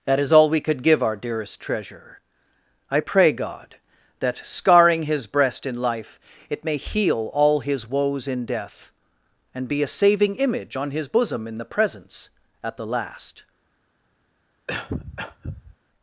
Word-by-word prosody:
That 135 0 +2
is 145 +2 +2
all 155 0 +9
we 160 0 +1
could 150 -5 -2
give 160 0 +5
our 110 - 0
dearest 110 -1 -6
treasure. - - -7 0.7
I - - +2
pray - - +4
God - - -9 0.4
that, - - -2
scarring 170 -2 +5
his 150 -6 -2
breast 140 +1 +1
in 125 -2 -5
life, 115 -3 -4 0.3
it 150 - -6
may 155 -2 -1
heal 145 - -1
all 150 0 +4
his 135 -5 -4
woes 140 -1 -1
in 125 -2 -4
death, - - -7 0.6
and 130 -1 -6
be 145 0 -2
a 145 - 0
saving 200 +2 +4
image 245 - -2
on 140 +2 -4
his 150 0 -4
bosom 220 - 0
in 110 -1 -9
the 115 - -8
Presence 215 0 -2 0.3
at - - -7
the - - -8
last." - - -5
145 Hz, 150 wpm, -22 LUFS, 125-160 Hz, 0.7 s, all